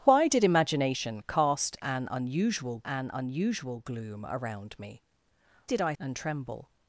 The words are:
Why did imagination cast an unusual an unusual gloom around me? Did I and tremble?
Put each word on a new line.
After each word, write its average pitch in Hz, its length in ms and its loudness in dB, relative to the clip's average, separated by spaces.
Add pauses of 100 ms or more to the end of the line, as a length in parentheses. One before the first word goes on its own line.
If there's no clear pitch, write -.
Why 277 240 8
did 254 160 6
imagination 139 840 2
cast 147 560 0
an 131 260 -4
unusual 127 760 -2
an 131 260 -6
unusual 131 720 -4
gloom 110 440 -8
around 107 480 -8
me? 104 240 -14 (640)
Did 220 160 -2
I 156 200 0
and 135 160 -6
tremble? 131 540 -8 (180)